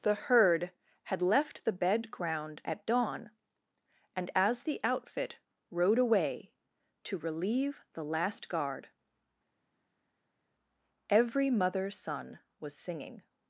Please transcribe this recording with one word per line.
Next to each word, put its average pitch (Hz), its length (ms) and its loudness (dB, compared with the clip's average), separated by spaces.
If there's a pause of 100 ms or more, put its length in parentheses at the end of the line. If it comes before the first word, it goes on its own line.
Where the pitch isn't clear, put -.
The 208 140 2
herd 180 560 4 (340)
had 180 160 -2
left 214 420 2
the 226 80 2
bed 196 380 0
ground 156 560 -6
at 156 220 -4
dawn, 196 420 -2 (880)
and 180 180 -4
as 214 300 2
the 302 200 -4
outfit - 560 -2 (300)
rode 185 300 2
away 185 540 2 (500)
to - 140 -4
relieve 196 640 -2 (120)
the 160 100 -8
last 160 460 -2
guard, 139 400 -4 (2250)
every 240 420 4
mother's 190 460 0
son 131 440 -8 (200)
was 143 140 -8
singing. 151 480 -10 (280)